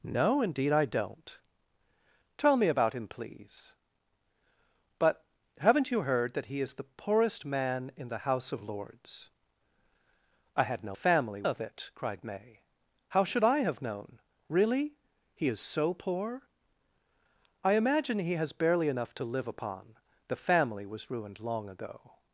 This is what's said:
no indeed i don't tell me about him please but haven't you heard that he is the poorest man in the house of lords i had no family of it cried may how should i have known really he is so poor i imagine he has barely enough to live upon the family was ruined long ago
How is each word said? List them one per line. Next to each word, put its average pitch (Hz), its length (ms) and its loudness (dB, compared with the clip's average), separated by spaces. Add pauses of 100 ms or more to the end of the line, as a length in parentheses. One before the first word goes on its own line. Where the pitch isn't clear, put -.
no 165 380 2
indeed 143 300 0
i 151 140 4
don't 107 520 -6 (1000)
tell 285 200 6
me 220 100 6
about 120 260 4
him 117 140 -8
please - 680 -14 (1200)
but - 260 2 (360)
haven't 247 320 4
you 208 100 0
heard 123 320 0
that 139 140 -6
he 139 120 -6
is 131 140 -4
the - 160 -12
poorest 220 560 0
man 131 500 -2
in 123 140 -10
the 113 160 -8
house 131 260 0
of 117 120 -6
lords - 640 -10 (1300)
i 139 80 4
had 120 200 -2
no 98 140 -8
family 113 520 0
of 127 160 0
it - 340 -10
cried 101 300 -6
may 107 380 -12 (480)
how 190 140 4
should 170 200 0
i 269 160 4
have 180 220 -2
known 107 360 -8 (300)
really 233 480 2 (400)
he 160 100 -2
is 117 140 0
so 160 340 -2
poor 202 480 -6 (1200)
i 190 120 4
imagine 247 440 2
he 175 160 -2
has 160 180 -2
barely 165 360 2
enough 123 260 -2
to 135 100 -6
live 117 220 -4
upon 107 480 -8 (320)
the - 100 -4
family 117 520 2
was 104 240 -8
ruined 104 260 -8
long 110 300 -4
ago - 460 -14 (200)